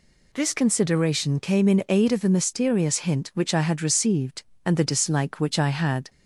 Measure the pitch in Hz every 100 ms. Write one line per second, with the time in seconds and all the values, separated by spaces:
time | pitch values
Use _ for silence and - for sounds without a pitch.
0 | _ _ _ - 311 - 247 - 175 165
1 | 165 151 147 143 - 196 196 196 - 196
2 | 233 233 196 185 - - 254 220 160 -
3 | 175 139 - 175 175 165 156 160 160 -
4 | 226 175 131 - - - - 170 151 143
5 | - 151 139 - 151 - 143 139 160 131
6 | 131 _